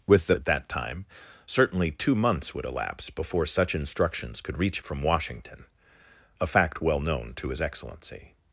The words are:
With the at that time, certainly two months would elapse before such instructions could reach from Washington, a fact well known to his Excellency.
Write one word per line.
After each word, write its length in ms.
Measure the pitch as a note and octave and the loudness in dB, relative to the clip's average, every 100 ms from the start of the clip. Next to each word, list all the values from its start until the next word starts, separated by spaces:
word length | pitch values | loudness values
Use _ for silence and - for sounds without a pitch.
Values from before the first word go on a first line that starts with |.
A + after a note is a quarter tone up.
| - | 8
With 200 | G2 - | 6 8
the 80 | |
at 120 | F2+ | 2
that 220 | - C#2+ - | 2 -2 -2
time, 380 | C#2 A#1 D#2+ G2 - - - | -6 -6 -8 -12 -18 -20 -18
certainly 460 | - - C3 F#2 E2+ | 0 4 4 4 0
two 240 | D2+ - | 2 2
months 380 | A2+ A#2+ F2+ - | 4 2 2 -2
would 120 | C2+ | -6
elapse 440 | B1+ B1+ G1+ - - | -6 -6 -6 -8 -10
before 360 | - D#2+ F2 | -6 -2 0
such 300 | D#2 - F2+ | 2 2 2
instructions 680 | D#2+ C#2+ - E2+ - A#1+ A#1 | 0 -2 0 0 0 -8 -8
could 160 | - D2 | -8 -2
reach 280 | F#2+ - | -2 -2
from 220 | - C#2+ | -6 -2
Washington, 600 | D2+ E2 - - - - - _ _ _ - - _ _ | 0 0 -2 -8 -14 -18 -20 _ _ _ -20 -20 _ _
a 60 | - | 2
fact 340 | G2 E2 - | 2 2 0
well 200 | D#2+ D2 | 0 0
known 320 | D2 C#2+ A#1 | 0 -2 -4
to 140 | A#1+ C2+ | -8 -6
his 120 | C2 | -4
Excellency. 760 | D#2 - B1 G1+ - - - _ _ | -4 -4 -10 -10 -10 -10 -18 _ _